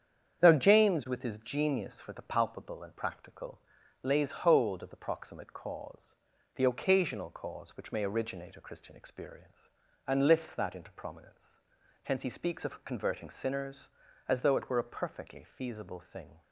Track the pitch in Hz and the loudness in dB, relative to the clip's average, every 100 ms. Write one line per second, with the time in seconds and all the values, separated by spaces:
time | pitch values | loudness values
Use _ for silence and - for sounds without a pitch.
0 | _ _ _ _ 175 156 190 214 214 170 | _ _ _ _ 8 10 8 8 6 2
1 | 127 127 120 107 - 143 151 131 98 - | -2 -4 -4 -6 -4 0 2 0 -4 -10
2 | - 101 - 117 113 - 90 85 85 - | -10 -12 -2 0 0 -4 -10 -12 -12 -6
3 | 92 - - - 71 - _ _ _ _ | -6 -6 -20 -10 -10 -10 _ _ _ _
4 | 131 143 143 - 175 151 113 92 - - | 0 0 0 2 6 6 4 -2 -10 -10
5 | - 92 - 82 - - 110 87 - - | -6 -6 -8 -14 -14 -10 -8 -8 -10 -14
6 | - - _ _ _ - 127 127 - 190 | -20 -20 _ _ _ 0 0 2 4 4
7 | 170 110 85 - 90 82 82 - - 113 | 4 -4 -8 -8 -8 -8 -12 -14 -6 -2
8 | 101 110 110 92 87 87 - 85 - - | 0 0 -2 -8 -12 -14 -14 -14 -14 -18
9 | - - 82 82 87 - - _ _ _ | -16 -12 -12 -12 -20 -20 -20 _ _ _
10 | - 139 143 160 - - 95 90 87 - | -2 2 6 4 4 -4 -4 -6 -14 -12
11 | 85 82 - _ - - _ _ _ _ | -12 -12 -20 _ -20 -20 _ _ _ _
12 | - 131 131 - 170 170 143 - - 120 | -4 -2 -2 -4 -4 -2 -6 -8 -8 -2
13 | 104 90 78 - 135 139 139 139 - _ | -2 -2 -8 -6 -4 -4 -6 -10 -16 _
14 | - _ - 127 143 135 - 123 - - | -20 _ -2 2 4 2 2 -2 -2 -6
15 | 165 - 80 71 71 - 127 107 92 90 | -6 -6 -12 -14 -18 -8 -6 -6 -8 -12
16 | - 95 78 82 _ | -10 -14 -14 -20 _